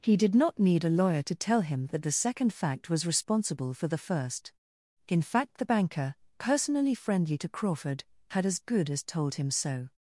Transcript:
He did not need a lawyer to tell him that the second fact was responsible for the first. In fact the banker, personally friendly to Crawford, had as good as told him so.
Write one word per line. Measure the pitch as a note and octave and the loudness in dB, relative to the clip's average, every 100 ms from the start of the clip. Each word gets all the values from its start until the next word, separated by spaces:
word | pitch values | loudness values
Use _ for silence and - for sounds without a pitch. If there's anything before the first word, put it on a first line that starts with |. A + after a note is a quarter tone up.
He | - G3+ | 4 4
did | G#3 | 6
not | A3+ D#4+ - | 6 4 4
need | F#3+ E3+ | 4 4
a | E3 | 4
lawyer | E3 F#3 D#3 | 4 4 2
to | - | -2
tell | E3+ - A#3 | -6 0 0
him | D#3+ C3+ C3+ | 2 -4 -4
that | D#3 | -4
the | D3+ | -2
second | - A#3+ B3 B3 | -2 -2 0 -2
fact | - D#3+ C3 - | 0 -4 -4 -2
was | D#3+ | -2
responsible | E3+ D#3 - A3 G#3 D3 B2+ | 0 -2 0 -2 -2 -4 -6
for | B2+ D#3 | -4 -4
the | D#3+ | -4
first. | - E3+ B2+ - - _ _ _ _ _ - | -2 -4 -4 -8 -14 _ _ _ _ _ -2
In | E3+ | 0
fact | D#3 A#3 C#4+ - | 2 -2 -2 -8
the | |
banker, | - A3+ F3+ D#3 C3+ - - _ | 0 2 2 -2 -4 -6 -20 _
personally | A#3 C#4+ - C#4+ C#4 | 0 0 0 0 0
friendly | B3 - F#3+ E3 D3 | 0 0 0 2 -2
to | D#3+ | -4
Crawford, | - G#3 D#3 C#3+ C3+ - - _ | -4 -2 -2 -4 -6 -8 -20 _
had | F#3+ | -2
as | F#3+ F3+ | 0 -4
good | - A#3 D3 | -2 0 0
as | C#3+ | -4
told | - E3 D3 | -4 -2 -2
him | C#3+ C#3 | -2 -4
so. | - D3 C3 B2+ _ | -2 -4 -6 -8 _